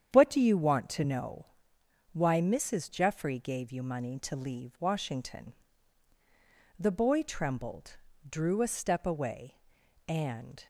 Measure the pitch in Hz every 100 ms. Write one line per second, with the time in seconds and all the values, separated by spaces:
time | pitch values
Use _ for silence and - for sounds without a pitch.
0 | _ 254 285 285 240 196 151 135 - -
1 | 143 131 131 - - _ _ _ _ _
2 | _ 160 170 165 175 254 - 196 - -
3 | 185 - 147 127 - 131 120 127 127 123
4 | 123 131 - 139 135 123 123 _ 175 202
5 | - 131 - - - - _ _ _ _
6 | _ _ _ _ _ _ _ - 196 180
7 | 233 302 302 - 147 127 117 92 - -
8 | - - 139 156 165 202 233 - - 175
9 | 185 151 131 - 127 _ _ _ _ _
10 | - 160 147 117 127 135